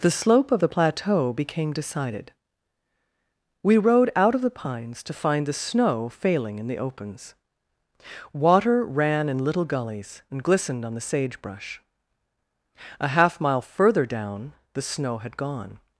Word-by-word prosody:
The 175 - +5
slope 240 - +4
of 235 -8 +2
the 165 - +3
plateau 165 -3 +1
became 150 +3 -4
decided. 140 -7 -6 1.3
We 215 +3 +6
rode 240 +3 +5
out 210 +7 +4
of 260 - -2
the 250 - +1
pines 120 - -10
to 160 - -9
find 150 0 -1
the 145 - -3
snow 140 - 0
failing 125 - -2
in 110 +3 -9
the 125 - -5
opens. 105 -7 -10 1.0
Water 195 +11 +4
ran 150 -4 0
in 130 - -2
little 155 +6 -1
gullies 115 -9 -7
and 135 -1 -8
glistened 150 -10 +1
on 115 0 -8
the - - -8
sagebrush. 120 -6 -6 1.2
A 145 - -1
half 170 +3 +4
mile 135 -4 +1
further 195 - +3
down 110 +3 -8 0.2
the 135 - -5
snow 130 -3 -4
had 120 +2 -12
gone. 115 -8 -8
145 Hz, 150 wpm, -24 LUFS, 120-175 Hz, 1.3 s, We